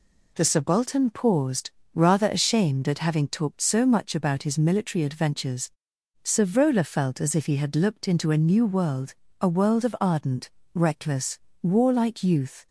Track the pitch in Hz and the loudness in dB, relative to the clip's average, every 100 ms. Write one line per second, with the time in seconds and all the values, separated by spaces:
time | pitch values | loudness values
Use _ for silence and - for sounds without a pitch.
0 | _ _ _ - 165 160 139 180 254 277 | _ _ _ -2 0 0 2 0 0 0
1 | 254 - 240 170 131 131 - _ _ 160 | -2 0 0 0 -2 -6 -10 _ _ 2
2 | 170 190 208 175 - 226 170 135 131 143 | 4 4 2 0 0 2 2 0 -2 -2
3 | 160 160 143 - 147 - - 214 262 226 | -2 0 -2 -2 -6 -4 -2 2 2 2
4 | - 165 143 139 151 143 156 196 - 185 | 0 -4 -2 -2 -2 0 2 0 -2 -4
5 | 147 156 156 147 135 127 - _ _ _ | -4 -2 -2 -2 -6 -6 -10 _ _ _
6 | _ _ - - 196 214 311 233 160 - | _ _ -4 0 2 2 4 2 0 -2
7 | 135 127 151 165 151 139 143 147 202 - | -2 -4 -2 -2 -2 -2 0 0 0 -2
8 | - 170 160 151 160 202 233 190 170 131 | -2 0 2 2 2 2 2 0 -2 -4
9 | 135 - - _ 190 170 202 226 233 - | -8 -14 -20 _ -2 2 2 2 -2 -2
10 | 190 160 139 127 - - - - 165 147 | 0 0 -2 -4 -6 -20 -10 0 0 0
11 | 160 135 - - - - 175 202 254 247 | -4 -4 -4 -10 -18 -6 0 2 4 2
12 | 233 - 185 160 131 - _ | 0 0 0 2 0 -10 _